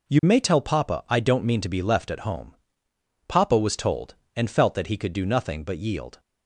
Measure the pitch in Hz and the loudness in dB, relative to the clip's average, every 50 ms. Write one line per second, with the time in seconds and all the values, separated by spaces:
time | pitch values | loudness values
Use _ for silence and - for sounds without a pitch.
0 | _ _ 135 147 156 175 226 262 - - 175 143 - - 156 156 - - 87 64 | _ _ 2 4 4 6 4 4 4 2 2 2 2 0 -2 -2 0 -2 -4 -6
1 | - - 120 120 113 113 127 127 95 117 120 110 95 92 92 90 90 101 - 92 | -2 -2 -2 0 2 2 2 2 2 0 0 0 -2 -4 -4 -2 0 0 0 0
2 | - - 85 - - 110 92 65 57 - _ _ _ _ _ _ _ _ _ _ | 0 -4 -10 -6 -6 -8 -8 -8 -10 -16 _ _ _ _ _ _ _ _ _ _
3 | _ _ _ _ _ - - 175 202 - 120 110 107 104 - - - 107 78 64 | _ _ _ _ _ 0 2 2 4 4 2 2 2 0 -4 -2 -2 -2 -2 -2
4 | 65 - - _ _ _ _ 117 120 110 - - 131 101 - 98 87 - 110 98 | -6 -14 -18 _ _ _ _ -4 -4 0 2 2 2 2 2 -2 -4 -4 -4 -4
5 | - 95 85 98 92 95 120 123 - - 78 78 76 101 92 80 98 113 98 73 | -4 -4 -4 -2 -2 0 0 -2 -2 -4 -8 -8 -6 -8 -8 -6 -4 -4 -4 -6
6 | 60 64 - _ _ _ _ _ _ | -8 -12 -18 _ _ _ _ _ _